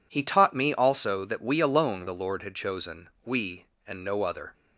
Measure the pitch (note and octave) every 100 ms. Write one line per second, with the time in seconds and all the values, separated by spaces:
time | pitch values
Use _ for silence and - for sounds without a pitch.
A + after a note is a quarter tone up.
0 | _ C#3+ C#3 G3 F#3+ C3 C#3+ C#3+ C3 C3+
1 | A2 G2 G2 A2 A2+ D3+ D3 D3 D3+ F#2
2 | F2+ F2+ F#2+ F#2+ G2+ G2 G2+ F#2 E2+ E2
3 | F2 _ - B2+ G2 F2+ _ _ - F#2+
4 | F#2+ G#2 F#2 E2+ D2 _ _